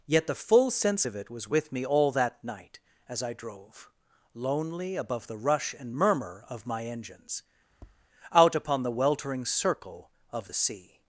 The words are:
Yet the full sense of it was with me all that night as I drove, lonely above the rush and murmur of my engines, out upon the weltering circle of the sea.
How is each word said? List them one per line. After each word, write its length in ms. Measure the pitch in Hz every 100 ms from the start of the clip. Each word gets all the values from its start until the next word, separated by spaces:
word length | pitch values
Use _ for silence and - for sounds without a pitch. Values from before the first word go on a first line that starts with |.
Yet 220 | - 160 156
the 80 |
full 360 | 135 - 226 262
sense 360 | - 208 202
of 100 | 123
it 140 | 101 -
was 200 | 117 104
with 240 | 151 147
me 120 | 131
all 260 | 127 143 143
that 300 | 131 120 -
night 360 | 117 101 - - _ _ -
as 160 | 123
I 100 | 120
drove, 580 | 117 117 98 101 - - _ _ _ _
lonely 640 | 117 127 147 160 170 185 185
above 300 | 110 120 -
the 100 | 110
rush 360 | 123 151 -
and 240 | - 127
murmur 500 | 123 208 165 95 92 -
of 180 | 120 123
my 180 | 113
engines, 580 | 117 117 107 - - - _ _ _ _ - _ _ _ -
out 240 | 165 165
upon 280 | 165 - 139
the 80 | 123
weltering 540 | 117 139 147 139 131
circle 680 | 120 - 190 160 95 87 - _ _
of 180 | 117 104
the 80 |
sea. 420 | - - 104 90 _